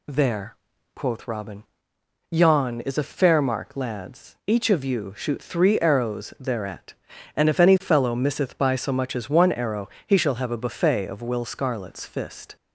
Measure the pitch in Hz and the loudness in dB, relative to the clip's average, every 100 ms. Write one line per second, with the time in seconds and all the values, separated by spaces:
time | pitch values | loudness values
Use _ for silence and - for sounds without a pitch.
0 | - 139 131 107 98 _ _ _ _ - | -4 0 0 0 -8 _ _ _ _ -6
1 | 131 113 - 110 107 101 - _ _ _ | -4 -4 -6 -8 -8 -14 -16 _ _ _
2 | _ _ _ 165 165 151 131 117 131 143 | _ _ _ 4 6 6 2 -4 -4 -4
3 | 139 - 180 160 135 107 - 139 123 104 | -4 2 4 4 2 -2 -6 -6 -6 -6
4 | 95 - - _ - 226 - 170 131 120 | -10 -14 -20 _ 0 0 2 0 0 -4
5 | 98 104 - 143 - 170 185 220 165 139 | -4 -6 -4 -4 -4 2 2 4 2 2
6 | 117 101 - - 131 120 98 87 - - | 0 -6 -10 -8 -4 -4 -4 -8 -16 -20
7 | _ - - - 156 151 180 190 - 151 | _ -20 -10 0 2 6 6 6 4 2
8 | 127 120 135 - 131 - 135 131 - 131 | 2 0 -2 -2 -4 0 0 0 -2 -4
9 | 127 123 113 156 180 143 117 107 98 - | -4 -6 0 4 4 2 -2 -4 -6 -14
10 | _ 196 151 120 127 117 117 - 165 117 | _ 0 0 -2 -4 -2 -6 0 0 0
11 | 95 104 120 123 120 - 131 113 92 - | -2 -6 -4 -4 -6 -4 -4 -4 -8 -14
12 | - - 95 - - - _ | -10 -8 -8 -12 -18 -20 _